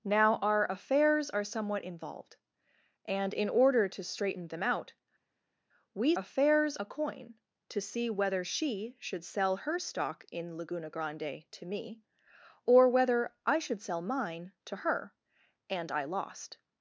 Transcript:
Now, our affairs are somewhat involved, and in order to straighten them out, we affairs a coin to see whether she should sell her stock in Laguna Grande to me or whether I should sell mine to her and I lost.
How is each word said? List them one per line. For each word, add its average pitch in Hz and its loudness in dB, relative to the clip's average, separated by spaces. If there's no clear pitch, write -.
Now, 214 4
our 208 2
affairs 294 2
are 208 -2
somewhat 208 -4
involved, 170 -12
and 196 -2
in 208 0
order 247 6
to 196 -8
straighten 185 -4
them 165 -6
out, 202 -4
we 269 2
affairs 294 2
a 202 -6
coin - -8
to 208 -2
see 233 -4
whether 190 0
she 233 -4
should 170 -8
sell 190 0
her 330 -4
stock 160 -6
in 170 -8
Laguna 165 -6
Grande 156 -6
to - -14
me 190 -8
or 254 10
whether 247 2
I 277 2
should 240 -4
sell 170 -4
mine 185 -4
to 196 -10
her 254 -2
and 170 -4
I 143 -2
lost. - -8